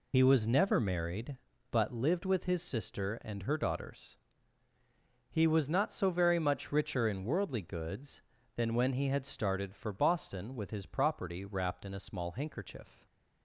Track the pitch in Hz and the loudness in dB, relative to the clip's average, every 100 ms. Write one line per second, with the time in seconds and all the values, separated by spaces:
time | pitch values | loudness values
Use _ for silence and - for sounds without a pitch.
0 | _ 131 131 131 107 127 196 190 101 90 | _ 6 6 6 4 2 4 2 2 0
1 | 82 95 120 131 _ _ _ 117 107 117 | -2 -4 -6 -10 _ _ _ 0 2 2
2 | 131 175 185 185 180 180 - 117 - - | 2 2 2 0 2 0 0 -2 -2 -4
3 | 98 110 117 101 98 151 107 80 - - | -2 -2 -6 -6 -2 0 0 -2 -6 -12
4 | - - _ _ _ _ _ _ _ _ | -18 -18 _ _ _ _ _ _ _ _
5 | _ _ _ 160 160 160 135 175 214 - | _ _ _ 0 4 4 2 -2 -2 0
6 | 190 175 175 175 151 143 - 147 147 131 | 0 4 2 4 2 0 0 0 2 2
7 | 113 95 98 170 196 123 87 87 80 104 | 2 0 0 0 0 -4 -4 -4 -4 -4
8 | 139 - _ _ _ - 117 117 127 127 | -8 -12 _ _ _ -4 0 2 2 2
9 | 139 139 135 - 101 95 98 - 110 98 | 0 0 -2 -2 0 0 -2 -4 -6 2
10 | 151 175 - 92 104 131 101 107 - - | 2 2 -4 -6 -6 -6 -4 -4 -4 0
11 | 143 - 85 85 98 98 92 - 101 98 | 0 0 -6 -6 -4 -2 -2 -2 -8 -6
12 | - 95 87 82 151 - - - - - | -6 -4 -4 -4 -6 -6 -10 -14 -16 -20
13 | _ _ _ _ | _ _ _ _